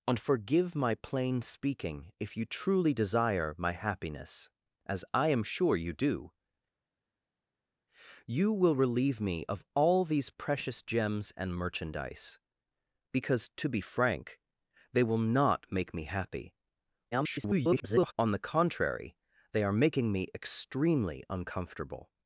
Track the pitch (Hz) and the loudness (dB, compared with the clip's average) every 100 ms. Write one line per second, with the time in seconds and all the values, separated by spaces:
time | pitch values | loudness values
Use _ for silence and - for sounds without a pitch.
0 | - 123 - 131 104 160 180 156 123 110 | 0 0 2 0 2 0 2 0 0 -2
1 | - 135 127 127 113 - 139 135 85 73 | -4 -2 0 0 0 -2 -4 -4 -6 -8
2 | 80 _ 113 - 113 - - 190 165 113 | -12 _ -8 -6 -6 -2 2 4 4 2
3 | 101 117 117 95 78 82 87 87 107 95 | 2 2 2 2 0 0 -2 -2 -4 -4
4 | 82 71 - - - _ _ _ - 95 | -6 -8 -6 -6 -8 _ _ _ -6 -6
5 | - 117 156 131 104 - 180 95 82 78 | -2 0 2 2 0 0 2 2 0 0
6 | 143 82 - _ _ _ _ _ _ _ | 0 0 -6 _ _ _ _ _ _ _
7 | _ _ _ _ _ _ _ _ _ _ | _ _ _ _ _ _ _ _ _ _
8 | - - - 123 202 208 180 135 131 120 | -20 -20 -6 0 0 4 4 6 4 4
9 | 135 113 101 82 - 101 _ 139 160 185 | 2 0 0 -2 -2 -6 _ 2 4 4
10 | 170 151 131 - - 139 - - - 113 | 2 0 -2 -6 -4 -4 -2 -6 -2 0
11 | 107 104 101 - 92 87 90 - 82 73 | 0 -2 -4 -4 -4 -2 -4 -4 -6 -6
12 | 67 - - - _ _ _ _ _ _ | -8 -6 -6 -8 _ _ _ _ _ _
13 | _ 131 - 123 - - 151 113 - - | _ -4 0 0 0 -2 -2 -2 -4 0
14 | 123 80 - - _ _ _ _ _ 123 | 0 0 -8 -20 _ _ _ _ _ 2
15 | 117 113 113 123 139 90 - 95 90 90 | 4 4 4 4 4 2 -2 -4 -2 -6
16 | 76 95 92 69 58 _ _ _ _ _ | -4 -4 -4 -8 -10 _ _ _ _ _
17 | _ 123 151 - 104 160 139 180 101 117 | _ -2 -2 -4 0 2 2 2 2 2
18 | 170 - 113 101 - 156 170 - 76 60 | 2 0 0 0 0 2 2 2 -2 -2
19 | 62 - _ _ _ 110 101 104 151 143 | -10 -16 _ _ _ 0 2 4 4 2
20 | 117 95 92 - - - - 131 160 151 | 2 0 -2 -6 -2 -2 -2 0 2 4
21 | 92 65 - 95 87 95 87 - 71 64 | 2 -4 -6 -6 -4 -4 -6 -6 -8 -8
22 | - _ | -12 _